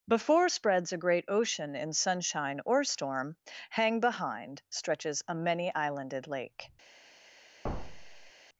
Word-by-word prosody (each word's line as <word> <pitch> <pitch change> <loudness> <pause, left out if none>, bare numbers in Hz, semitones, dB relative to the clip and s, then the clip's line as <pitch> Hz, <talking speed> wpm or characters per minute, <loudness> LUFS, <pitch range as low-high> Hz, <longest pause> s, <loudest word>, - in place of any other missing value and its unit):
Before 305 +11 +5
spreads 190 - +2
a 180 - -3
great 175 0 +2
ocean 200 -9 0
in 155 +1 -5
sunshine 155 -5 +1
or 265 +5 +4
storm; 140 - -2 0.3
hang 225 0 +2
behind 225 - -2
stretches 155 -2 -2
a 175 - -3
many 170 +1 -1
islanded 140 -3 -3
lake. 135 -5 -9
170 Hz, 110 wpm, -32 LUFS, 145-220 Hz, 0.3 s, Before